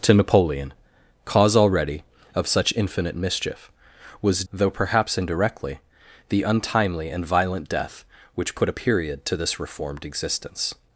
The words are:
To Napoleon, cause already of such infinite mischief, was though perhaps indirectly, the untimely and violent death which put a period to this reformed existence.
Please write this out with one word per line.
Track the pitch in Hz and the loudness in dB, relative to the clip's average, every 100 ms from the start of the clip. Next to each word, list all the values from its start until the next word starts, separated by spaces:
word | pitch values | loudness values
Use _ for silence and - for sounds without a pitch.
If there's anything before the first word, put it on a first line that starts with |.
To | - | 6
Napoleon, | 104 101 104 85 69 67 - _ _ _ _ | 6 6 4 4 -2 -8 -12 _ _ _ _
cause | - 104 104 | -2 4 6
already | 110 104 90 73 76 - _ - | 6 4 4 -2 -6 -12 _ -6
of | 92 85 | -4 0
such | 101 - | 0 0
infinite | 117 101 - 85 | -2 -2 -2 -4
mischief, | 85 92 - - - - _ - - - - | -4 -4 -4 -6 -8 -16 _ -20 -20 -20 -2
was | 101 92 95 | 0 0 -4
though | 92 98 | 0 0
perhaps | - 101 113 107 - | 0 0 0 0 -2
indirectly, | 87 82 107 - 69 69 _ _ - - _ | -2 0 0 -2 -8 -8 _ _ -20 -20 _
the | 101 | 0
untimely | 101 110 - 113 101 85 80 | 2 0 2 0 2 -2 -6
and | 87 80 | -6 0
violent | 90 92 92 78 | 2 2 -4 -4
death | 76 - - - - - - | -4 -4 -12 -20 -20 -10 -6
which | 87 | -6
put | - 92 | -2 -2
a | |
period | - - 104 78 71 | 0 0 0 -2 -6
to | - | -4
this | 82 82 - | -2 -2 -4
reformed | 76 - 73 71 | -8 -8 -8 -8
existence. | 76 - 80 - - - - - _ | -10 -8 -6 -6 -8 -8 -8 -8 _